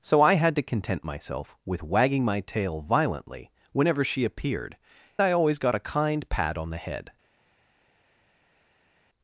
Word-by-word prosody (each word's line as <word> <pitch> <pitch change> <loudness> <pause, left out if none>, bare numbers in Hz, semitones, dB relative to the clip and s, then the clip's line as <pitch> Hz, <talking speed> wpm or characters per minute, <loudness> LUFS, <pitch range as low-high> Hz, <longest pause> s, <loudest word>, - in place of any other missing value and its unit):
So 150 - +5
I 150 +6 +8
had 165 -2 +3
to 145 - +2
content 110 -11 -4
myself 75 -2 -7
with 90 -3 -5
wagging 125 - +3
my 100 -3 +1
tail 95 -5 -4
violently 75 - -1 0.2
whenever 145 0 +3
she 130 -1 0
appeared, 110 - -4 0.4
I 190 -2 +4
always 155 -4 +3
got 125 -5 +1
a - - -2
kind 150 +5 -1
pat 80 0 -1
on 80 +1 -6
the 80 - -7
head. - - -9
125 Hz, 150 wpm, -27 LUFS, 90-150 Hz, 0.4 s, I